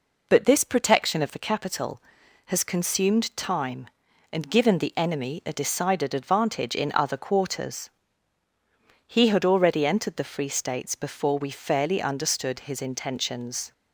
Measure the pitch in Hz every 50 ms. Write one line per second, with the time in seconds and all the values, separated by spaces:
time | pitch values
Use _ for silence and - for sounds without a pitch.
0 | _ _ _ _ _ _ 190 - - - 277 285 - _ - 247 - - 220 -
1 | - - - 160 147 - - - - - 214 208 - 190 - - 131 - - -
2 | _ - _ _ _ _ _ _ _ - 190 175 - - - 180 175 - - -
3 | 190 196 208 226 220 - _ - - - 185 160 135 127 127 131 127 - _ _
4 | _ _ _ _ _ _ - 156 147 147 - 226 226 240 190 156 - - _ -
5 | 170 170 170 143 123 127 147 180 _ - 151 - 139 - - - 180 180 190 180
6 | 147 135 - 139 127 - 185 208 233 220 - - 123 120 - - 143 143 - -
7 | 147 - 139 135 - - 202 196 190 175 - - 131 131 - - - - _ _
8 | _ _ _ _ _ _ _ _ _ _ _ _ _ _ _ _ _ _ _ _
9 | _ _ - 233 240 226 208 185 - 180 190 190 180 170 - 156 143 143 196 -
10 | - - - - 143 - - - 143 139 - - - - 127 127 - - - _
11 | - 139 - - - 147 143 143 143 139 139 - - - 156 139 143 156 190 190
12 | - 139 139 135 156 - - - - 131 127 - - - 139 - 139 131 127 -
13 | - 139 131 123 - - 127 120 120 120 123 - - - _ _ _ _